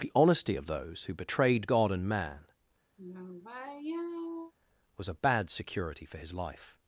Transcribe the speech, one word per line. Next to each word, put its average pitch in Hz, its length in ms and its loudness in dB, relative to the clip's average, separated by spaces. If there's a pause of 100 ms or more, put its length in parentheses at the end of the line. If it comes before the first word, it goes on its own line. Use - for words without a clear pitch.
The 127 140 -6
honesty 156 400 6
of 69 100 -6
those 78 380 -6
who 95 100 -6
betrayed 120 560 2
God 113 240 6
and 92 180 0
man, 80 360 -2 (2500)
was 92 140 -4
a 90 40 -6
bad 113 360 0
security - 560 -6
for - 140 -14
his 78 120 -12
life. 87 460 -10 (100)